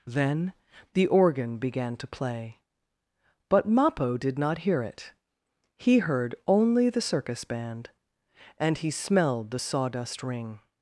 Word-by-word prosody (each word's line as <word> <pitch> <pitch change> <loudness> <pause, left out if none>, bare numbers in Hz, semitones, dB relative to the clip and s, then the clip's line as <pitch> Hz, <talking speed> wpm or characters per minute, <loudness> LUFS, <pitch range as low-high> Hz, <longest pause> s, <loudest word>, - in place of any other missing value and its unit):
Then 145 +8 -1 0.4
the 185 0 +4
organ 135 -11 +3
began 125 0 -4
to 135 - -11
play. 115 -4 -8 0.9
But 195 +2 +4
Mappo 220 - +3
did 135 +2 -3
not 150 +3 -1
hear 195 +3 +1
it. - - -11 0.7
He 250 0 +5
heard 125 - -2
only 230 +5 +5
the 240 -1 -2
circus 140 - -3
band. 115 0 -8 0.7
And 155 0 +1
he 160 0 -3
smelled 140 - +1
the 125 0 -5
sawdust 130 -1 -4
ring. 115 -4 -8
135 Hz, 135 wpm, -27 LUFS, 120-185 Hz, 0.9 s, He